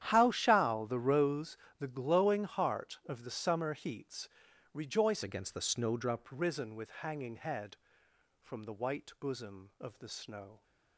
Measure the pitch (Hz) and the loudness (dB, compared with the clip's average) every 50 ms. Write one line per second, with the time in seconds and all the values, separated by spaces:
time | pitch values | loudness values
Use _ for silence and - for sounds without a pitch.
0 | - - 226 226 240 247 220 - - - 220 202 160 120 113 110 110 107 127 120 | 0 6 8 8 8 8 6 2 6 6 6 6 6 4 2 0 -2 -2 -2 0
1 | 120 131 143 147 147 143 143 147 156 - - _ - - _ _ 143 131 123 135 | 4 4 6 6 6 4 2 -2 -6 -8 -14 _ -20 -20 _ _ -10 -8 -6 -6
2 | 127 143 170 180 196 208 208 208 208 185 - - 180 135 107 104 - _ - - | 0 4 4 6 6 6 4 2 0 -4 -2 0 0 0 0 -2 -6 _ -16 -14
3 | _ - 143 113 120 123 - - - 180 170 165 165 156 151 - - 165 117 - | _ -10 -10 -8 -8 -10 -10 -4 0 0 0 0 0 -4 -4 -6 -6 -8 -8 -8
4 | - _ - - - - _ - - _ _ _ _ _ _ 143 156 135 - 220 | -12 _ -14 -14 -14 -14 _ -20 -20 _ _ _ _ _ _ -10 -8 -2 2 2
5 | 214 220 208 - - - - 95 98 - - - - - - - 120 110 117 120 | 2 2 2 0 -4 -6 -6 -8 -8 -6 -8 -6 -4 -2 -2 0 0 0 0 0
6 | 123 123 117 117 - - 139 127 170 175 143 139 123 110 110 110 110 - - - | 0 -2 -4 -4 -8 -14 -6 -4 -2 -2 -2 -4 -8 -8 -8 -10 -12 -12 -12 -10
7 | - 160 156 147 135 117 113 107 - 160 143 110 104 101 - _ _ _ _ _ | -8 -8 -6 -6 -8 -8 -10 -8 -6 -6 -6 -6 -6 -10 -14 _ _ _ _ _
8 | _ _ _ _ _ _ _ _ _ - 135 113 107 110 107 98 120 131 143 147 | _ _ _ _ _ _ _ _ _ -10 -10 -8 -8 -10 -8 -4 -4 -4 -4 -6
9 | _ - - _ 143 139 131 120 120 101 101 95 95 98 _ _ - 120 - _ | _ -16 -16 _ -6 -6 -6 -6 -10 -14 -14 -16 -18 -20 _ _ -14 -14 -12 _
10 | - 110 - - - - 110 104 98 101 107 120 _ _ _ _ _ _ _ | -14 -12 -12 -12 -12 -12 -12 -12 -12 -14 -18 _ _ _ _ _ _ _ _